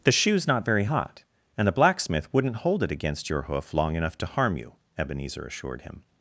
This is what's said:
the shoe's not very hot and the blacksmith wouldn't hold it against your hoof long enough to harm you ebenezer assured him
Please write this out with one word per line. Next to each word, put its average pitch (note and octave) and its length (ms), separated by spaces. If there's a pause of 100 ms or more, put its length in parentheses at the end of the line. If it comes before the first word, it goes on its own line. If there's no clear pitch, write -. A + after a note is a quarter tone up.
the C#3 80
shoe's G3+ 360
not B2+ 180
very G#2 200
hot A#2 400 (340)
and G#2 100
the F#2+ 60
blacksmith C#3+ 600
wouldn't C3 240
hold F3 260
it D#2+ 80
against D2+ 400
your D2 140
hoof C#2+ 300
long D#2+ 220
enough E2 240
to - 80
harm A2+ 300
you A#1 160 (240)
ebenezer C#2 500
assured B1+ 360
him - 200 (180)